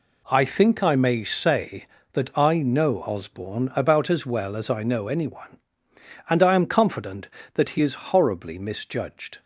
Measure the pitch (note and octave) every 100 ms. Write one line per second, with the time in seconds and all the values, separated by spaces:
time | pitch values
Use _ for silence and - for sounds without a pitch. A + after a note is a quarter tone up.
0 | _ _ - C3+ C3+ - G#3+ A3+ F3+ C#3
1 | B2+ A#2+ G#2 - E3+ C3 E2+ G2 - _
2 | _ - C3 - D3 E3 C3 C3 D#3 G2
3 | F#2 G#2 F#2+ - F#2 G#2+ C3 - C3+ D3+
4 | C#3+ E3+ C3 A#2 G2 G#2+ G#2+ A2 A2 A#2+
5 | G2+ D#3 D3 - - - _ _ _ _
6 | - - - E3+ F#3 F#3+ E3+ - G#3 -
7 | G2 G2 - - - - D3 - D3 -
8 | - F#3+ C#3+ F2+ E2+ F2 G2+ G#2+ - B2+
9 | F2 _ - -